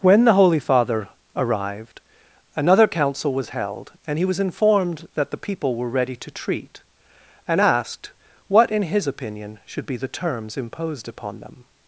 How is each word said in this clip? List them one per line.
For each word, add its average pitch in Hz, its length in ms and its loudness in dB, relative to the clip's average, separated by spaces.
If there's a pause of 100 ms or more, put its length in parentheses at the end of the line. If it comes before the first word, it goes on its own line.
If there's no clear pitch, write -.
When 202 240 8
the 233 80 6
holy 185 240 6
father 117 520 0 (260)
arrived 110 640 -4 (540)
another 185 320 4
council 139 480 -2
was 131 140 -4
held, 107 420 -8 (160)
and 151 100 -4
he 170 80 0
was 185 140 -2
informed 185 760 0
that 147 160 -2
the - 80 -6
people 143 380 -4
were 120 160 -4
ready 127 240 -2
to - 160 -16
treat, - 500 -8 (680)
and 170 140 2
asked 135 520 0 (360)
what, 220 240 6
in 214 120 0
his 165 260 -2
opinion, 107 560 -8
should - 200 -8
be 127 120 -4
the 123 100 -6
terms 120 500 -6
imposed 139 520 -6
upon 104 320 -10
them. - 240 -18 (220)